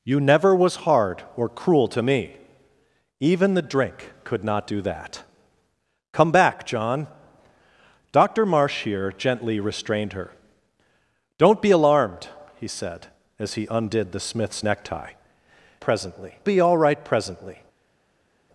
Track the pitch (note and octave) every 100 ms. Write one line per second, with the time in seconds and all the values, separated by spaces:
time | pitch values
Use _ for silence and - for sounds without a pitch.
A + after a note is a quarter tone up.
0 | A#2 C#3+ C#3 D3+ G3 F#3 F3+ - E3 C#3
1 | G2 F2 - - A#2 - - D#3 A2 B2
2 | A#2+ C3+ E2 - _ _ _ _ _ _
3 | _ _ C#3 F3+ G3 F#3 C#3+ C3+ A2 -
4 | - - - A2+ G#2+ G#2 - G#2 F#2+ D#2+
5 | - - - _ _ _ _ _ _ _
6 | _ - D#3+ E3+ E3 - - A#2 A2 C3+
7 | D3 - _ _ _ _ _ _ _ _
8 | _ C#3 G3+ - G#3+ D#3 C#3+ - A2+ G2+
9 | G2 F#2 C3 A#2+ A2+ G#2+ G2+ - - G#2+
10 | G#2 F#2+ F2 - _ _ _ _ _ _
11 | _ _ _ _ E3+ G#3 G#3 F3 D3 D3
12 | A2 F2 - - - _ A2 - F#2+ E2+
13 | - _ _ _ G#2 - G#2+ A2+ A2 A2+
14 | F#2+ F#2+ - A#2 G#2 - G#2+ G2+ - D#2+
15 | - - _ _ _ _ _ _ - G#2+
16 | F#2+ - - - - G3 F3 E3+ D3 D3
17 | - A#2 G2 F2 F#2+ - _ _ _ _
18 | _ _ _ _ _